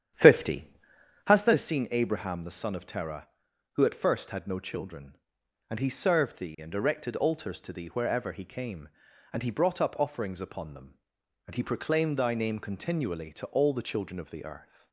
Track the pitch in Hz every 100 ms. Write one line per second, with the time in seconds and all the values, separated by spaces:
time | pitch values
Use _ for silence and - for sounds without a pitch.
0 | _ - 160 123 - 69 - _ _ _
1 | _ _ - 202 - 156 - 151 120 120
2 | 110 101 95 87 85 - 110 92 - 98
3 | 80 73 - _ _ _ _ - 131 -
4 | 190 120 - 98 95 92 - - 92 76
5 | 71 71 _ _ _ _ _ 117 131 -
6 | 196 170 139 - 87 76 78 98 131 -
7 | - - 156 160 98 87 - 87 82 120
8 | 120 120 104 85 92 - 123 87 73 _
9 | - - _ 110 120 107 180 175 156 -
10 | 143 - 101 90 92 - 80 69 67 _
11 | _ _ _ _ - 92 - 120 - 160
12 | 160 139 120 117 110 110 - 98 - 170
13 | 113 82 80 - - 135 147 127 - 110
14 | 92 90 80 78 76 73 - - -